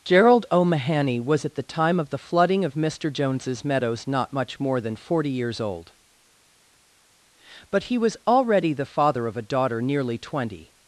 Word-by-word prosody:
Gerald 230 +6 +7
O'Mahony 155 -7 +2
was 150 +5 0
at 150 - -5
the 140 -2 -6
time 165 +6 +1
of 155 -4 -4
the 140 - -5
flooding 180 +5 +2
of 155 - -5
Mister 155 +1 -2
Jones's 130 -2 -3
meadows 125 -5 -2
not 135 -1 -2
much 130 -2 -4
more 135 -2 -1
than 115 -1 -6
forty 155 - -2
years 120 -3 -4
old. 90 -6 -7 1.8
But 200 0 0
he 250 - -2
was 230 -2 0
already 215 - +4
the 140 0 -4
father 145 -5 +1
of 115 - -7
a 120 - -5
daughter 130 0 -1
nearly 130 -3 -2
twenty. 115 - -8
140 Hz, 170 wpm, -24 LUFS, 125-165 Hz, 1.8 s, Gerald